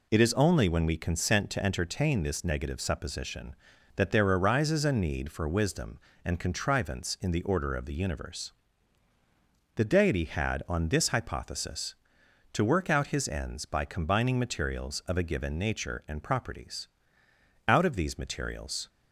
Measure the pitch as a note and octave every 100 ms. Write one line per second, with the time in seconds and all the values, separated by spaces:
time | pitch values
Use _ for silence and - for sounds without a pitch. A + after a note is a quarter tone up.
0 | _ G#2+ A#2 A#2+ D#3 F3 F#2+ E2 D#2+ D#2+
1 | - E2 - G#2 F#2 - G2 F#2+ E2+ -
2 | D3+ B2 D2 C#2+ F2 D2 C#2+ C2 - E2
3 | - - - - A#1+ - - _ _ -
4 | F#2+ A2+ G2 F#2 F#2+ B2+ D3+ D#3 D3 B2+
5 | E2 C2 C#2 - D#2 F#2 G#2 - A1 A#1+
6 | _ _ - F2 F2+ F2 - C#3 G2+ B1
7 | - - F#2+ E2+ - F2+ C#2 B1+ C2 D2
8 | F#2+ D2 - - - _ _ _ _ _
9 | _ _ _ _ _ _ _ - A2 F#3
10 | G#3 G2 D#2 - C2+ C2+ - E2+ E2 C#3+
11 | - A#2+ - B1+ - C2+ - D#2+ - -
12 | _ _ _ _ _ - G#2 F3 F3+ D3
13 | C#3+ C#3+ - D2 B1+ B1 - D2+ D2 -
14 | D#2 G2+ B2 B2+ A#2+ - C#2+ B1+ C2 -
15 | - F2+ E2 C#2+ C#2+ D#2 G#2+ G#2 - A#1
16 | - D2+ - C3 - - - - - _
17 | _ _ _ _ _ _ - B2+ F3+ A2
18 | D2+ - - - A#1+ A1+ A1 - - _
19 | _